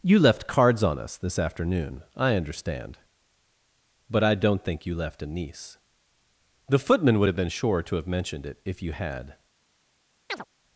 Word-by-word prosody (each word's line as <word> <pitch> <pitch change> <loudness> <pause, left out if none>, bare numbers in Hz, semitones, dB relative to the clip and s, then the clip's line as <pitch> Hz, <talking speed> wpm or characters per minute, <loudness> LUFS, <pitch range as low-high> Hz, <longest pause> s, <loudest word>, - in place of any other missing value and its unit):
"You 195 +3 +8
left - - +6
cards 120 -4 +5
on 85 -8 +2
us - - -8
this 90 0 -4
afternoon, 85 -4 -3
I 130 -3 +3
understand, 75 -7 -5 1.1
but 110 -1 +2
I 110 0 +6
don't 105 -1 +1
think 80 -3 -5
you 85 - -3
left 80 -2 -6
a 75 - -7
niece. 80 -1 -9 0.9
The 140 +1 +5
footman 130 -4 +5
would 100 -1 +5
have 95 - +1
been 90 -3 -1
sure - - 0
to - - -5
have - - -4
mentioned 90 -5 -4
it 70 - -12
if 95 -2 -7
you 85 -3 -5
had. 70 0 -8
90 Hz, 165 wpm, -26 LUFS, 80-105 Hz, 1.1 s, You